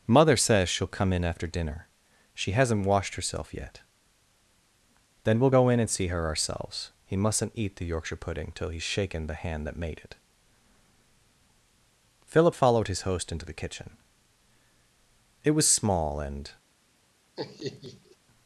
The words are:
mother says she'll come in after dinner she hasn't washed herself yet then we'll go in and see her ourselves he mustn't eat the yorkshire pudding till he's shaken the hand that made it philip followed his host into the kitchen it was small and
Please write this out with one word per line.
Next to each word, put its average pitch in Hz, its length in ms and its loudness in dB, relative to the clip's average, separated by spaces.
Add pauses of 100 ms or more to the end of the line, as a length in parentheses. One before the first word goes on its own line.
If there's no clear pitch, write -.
mother 139 300 6
says 98 320 4
she'll - 180 -2
come 95 260 0
in 87 100 0
after 85 240 -4
dinner 82 400 -6 (460)
she - 180 -6
hasn't 110 340 2
washed 98 300 2
herself - 380 -8
yet - 280 -12 (1400)
then 113 160 4
we'll 131 120 4
go 127 200 6
in 120 100 4
and 110 120 0
see 92 180 -2
her 85 180 -2
ourselves - 680 -6 (120)
he 98 120 -4
mustn't 104 380 0
eat 104 220 -6
the 87 80 -6
yorkshire 82 320 -6
pudding 80 380 -8
till 87 140 -6
he's 82 140 -8
shaken 82 440 -4
the 78 80 -6
hand 78 320 -6
that - 100 -8
made 80 220 -6
it - 160 -20 (2000)
philip 165 300 4
followed 117 360 4
his 92 140 -4
host 92 280 -2
into 80 140 -8
the 80 80 -12
kitchen - 440 -12 (1400)
it 151 100 2
was - 180 4
small 78 520 2
and 71 300 -8 (1900)